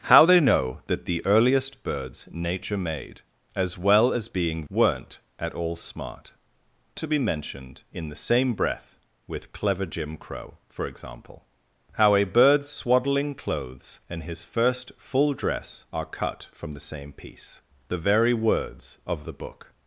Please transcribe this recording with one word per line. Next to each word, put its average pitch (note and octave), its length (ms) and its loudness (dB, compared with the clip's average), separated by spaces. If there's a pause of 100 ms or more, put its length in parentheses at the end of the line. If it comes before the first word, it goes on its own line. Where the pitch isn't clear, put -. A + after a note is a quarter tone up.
How C#3 200 8
they F3+ 140 6
know D2+ 480 2
that D#2+ 180 -4
the E2+ 200 -2
earliest B2 580 2
birds C2+ 480 -6
Nature F2 460 -4
made, D#2 440 -6 (340)
as F#2 220 -2
well G#2 360 4
as A2+ 160 -4
being D#2+ 400 -2
weren't F#2 500 0 (180)
at E2+ 160 -6
all E2+ 220 -2
smart; - 560 -10 (680)
to D3+ 100 -6
be D3+ 100 0
mentioned D2+ 640 -4 (100)
in D#2+ 180 -6
the C#2+ 60 -10
same B2+ 380 2
breath D2 420 -4 (300)
with D#2 260 -8
clever G2 340 0
Jim D#2 320 -6
Crow, A1+ 400 -12 (100)
for - 180 -6
example. B1 600 -12 (480)
How G#2+ 200 6
"a G2+ 80 6
bird's B2+ 480 4
swaddling C#3 640 0
clothes C#2 760 -6
and E2+ 140 -4
his E2+ 220 -8
first B2 540 -2
full C#3+ 360 0
dress - 580 -4
are D#2+ 140 -4
cut - 460 -6
from D#2 220 -10
the D2 160 -8
same C#2+ 220 -10
piece," - 500 -16 (260)
the F2+ 100 -2
very G#2+ 360 4
words D#2+ 720 -2
of D#2 200 -4
the D2+ 100 -8
book. - 400 -14 (120)